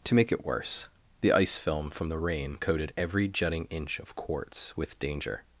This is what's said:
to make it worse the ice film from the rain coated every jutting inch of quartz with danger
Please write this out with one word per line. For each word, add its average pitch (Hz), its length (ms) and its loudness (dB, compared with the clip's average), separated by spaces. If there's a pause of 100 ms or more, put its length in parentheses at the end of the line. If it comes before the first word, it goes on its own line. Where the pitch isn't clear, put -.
to - 100 2
make 117 160 6
it - 140 0
worse - 420 -2 (340)
the 104 100 6
ice - 260 6
film 76 340 -2
from 82 180 -4
the 80 80 -4
rain 76 420 -2
coated 78 380 0
every 92 300 2
jutting 82 380 0
inch 78 340 -6
of - 160 -16
quartz - 600 -6
with - 220 -4
danger 73 460 -6 (160)